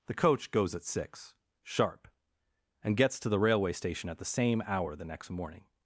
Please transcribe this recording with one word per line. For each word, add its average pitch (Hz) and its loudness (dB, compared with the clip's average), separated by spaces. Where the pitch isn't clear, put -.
"The - -4
coach 151 4
goes 101 2
at 87 -8
six, - -8
sharp; - -2
and 107 2
gets 131 4
to - -4
the 104 2
railway 101 4
station 87 -6
at 82 -8
the - -10
same 117 0
hour 90 -2
the 82 -12
next 80 -12
morning. 87 -8